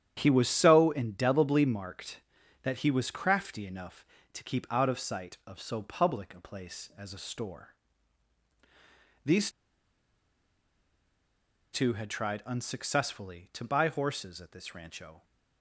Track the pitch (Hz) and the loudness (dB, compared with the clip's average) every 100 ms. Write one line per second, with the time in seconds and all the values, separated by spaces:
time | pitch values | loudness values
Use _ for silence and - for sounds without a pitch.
0 | _ - 151 127 120 - 170 160 160 143 | _ 2 4 6 4 6 10 10 8 2
1 | 117 98 123 139 143 147 143 104 92 82 | -4 0 2 4 4 4 4 0 -6 -12
2 | - - _ _ _ _ 131 131 147 127 | -14 -16 _ _ _ _ -6 0 2 2
3 | 117 - 185 190 - 110 98 92 90 - | -2 -2 0 0 0 -10 -8 -8 -10 -14
4 | _ _ _ - - 127 - 120 135 120 | _ _ _ -16 -4 -4 -2 0 0 0
5 | - 101 90 - - 92 - 113 101 - | -6 -8 -8 -16 -16 -14 -6 -6 -8 0
6 | 175 123 95 90 - 101 90 - - - | 0 0 -10 -16 -14 -14 -12 -14 -16 -14
7 | 101 98 - - 107 80 - _ _ _ | -14 -12 -12 -8 -8 -8 -18 _ _ _
8 | _ _ _ _ _ _ _ _ - - | _ _ _ _ _ _ _ _ -20 -20
9 | _ _ 131 190 202 _ _ _ _ _ | _ _ 2 2 2 _ _ _ _ _
10 | _ _ _ _ _ _ _ _ _ _ | _ _ _ _ _ _ _ _ _ _
11 | _ _ _ _ _ _ _ - 127 107 | _ _ _ _ _ _ _ 0 0 0
12 | 104 - 107 104 - 123 - - - 143 | -6 -4 -4 -4 -4 -6 -6 -8 -2 -2
13 | 131 - 95 87 95 - 117 139 160 151 | -2 -8 -14 -14 -16 -12 -2 2 2 0
14 | 139 - 95 87 87 92 - 90 82 - | -2 -4 -12 -14 -16 -16 -16 -14 -14 -14
15 | 82 80 _ _ _ _ | -16 -20 _ _ _ _